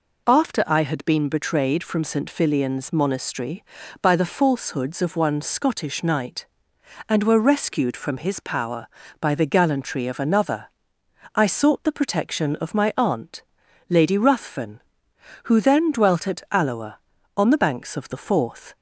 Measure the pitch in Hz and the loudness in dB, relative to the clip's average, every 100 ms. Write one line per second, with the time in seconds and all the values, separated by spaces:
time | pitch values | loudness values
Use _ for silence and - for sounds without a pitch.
0 | _ _ - 269 320 - - 156 143 143 | _ _ 4 4 4 -2 0 0 0 -2
1 | - 156 147 151 - 156 135 147 - 170 | 0 2 2 -2 0 0 2 0 -2 -4
2 | 160 147 135 - 160 143 135 131 - 160 | -2 -4 -6 -2 0 2 0 -2 -2 0
3 | 143 131 - - 123 180 _ - - - | 0 -2 -6 -8 -8 -8 _ -20 -20 0
4 | 185 175 175 - 269 247 - 147 135 - | 2 2 0 2 2 2 -4 -4 -6 -4
5 | 175 170 156 147 143 - 277 - 147 - | -4 0 0 0 -4 -2 -2 -2 -8 -4
6 | 170 147 123 - - _ _ _ _ - | -2 -2 -4 -12 -18 _ _ _ _ -20
7 | - 214 214 226 226 285 - - 123 - | -2 0 4 4 4 2 -2 -2 -2 -2
8 | - 131 160 202 - 147 117 120 117 - | -6 -4 -4 -6 -6 -4 -4 -8 -12 -20
9 | - - 156 147 147 - 170 139 - 135 | -20 -4 -2 0 2 4 4 0 -4 -4
10 | 123 127 143 196 196 113 - _ _ _ | -4 -2 0 0 0 -4 -8 _ _ _
11 | _ _ - - 214 - 294 - 311 - | _ _ -8 0 0 2 2 2 -4 -2
12 | 285 180 - - 151 151 165 208 214 - | -2 -2 -4 -4 -2 -2 -4 0 0 0
13 | 226 117 - - _ _ _ _ _ 170 | 0 -2 -8 -20 _ _ _ _ _ 2
14 | 160 202 247 262 - - 107 107 _ _ | 4 4 2 2 -4 -10 -10 -12 _ _
15 | _ _ - - - 226 269 285 330 262 | _ _ -20 -20 2 4 4 4 2 2
16 | 202 175 190 - - 202 143 117 107 - | 2 2 -2 -6 -2 -2 0 -4 -10 -14
17 | _ _ _ - 208 294 165 123 - 151 | _ _ _ 0 2 4 2 -2 -8 -10
18 | - 143 - 190 117 - - - | -8 -12 0 0 0 -6 -20 -20